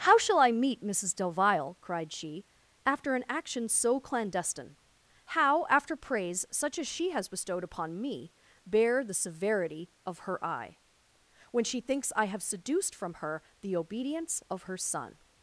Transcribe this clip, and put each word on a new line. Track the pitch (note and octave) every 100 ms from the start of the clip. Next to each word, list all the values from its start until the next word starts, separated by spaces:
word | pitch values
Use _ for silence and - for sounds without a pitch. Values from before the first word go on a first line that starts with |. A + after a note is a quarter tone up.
| F#4
"How | A4
shall | - F4+
I | B3+
meet | A#3 C4+ A#3+
Missus | G#3 F#3+ F#3+
Delvile," | - F3+ E3 G3+ F3+ C#3 F3+
cried | - E3+ D#3
she, | - D#3 D#3 - _ _ _ C4
"after | C#4+ D4
an | C4 -
action | D4 - B3+ A3+
so | - A#3 C4
clandestine? | - B3 G#3 F3+ - - C3 - _ _ _ _
How, | - E4 C#4 D4+ -
after | C#4 -
praise | D#4 - A3+ F3+ F3 -
such | - D4 -
as | C#4
she | - F4+
has | C#4+ F#3
bestowed | F#3 - F3+
upon | F3 - D#3+ E3+
me, | C4+ D#3 D#3+ _ _ _
bear | - G#3+ A#3 B3+
the | A#3
severity | F3+ F#3 D#3+ G3 G#3+ E3 D#3 F3 _
of | - E3+
her | - F#3
eye, | E3+ C#3 A2+ - _ _ _ _ _ _ -
when | A#3+ A#3
she | B3+
thinks | - C4+ - -
I | G#3
have | G3
seduced | - G3 A#3 E4 - -
from | F3+ E3+
her | D3+ D#3 _ _
the | G3+ F3
obedience | E3 A3 C4 D#4+ E4 - -
of | F#3 -
her | F#3
son! | - D#3 A2+ - _ _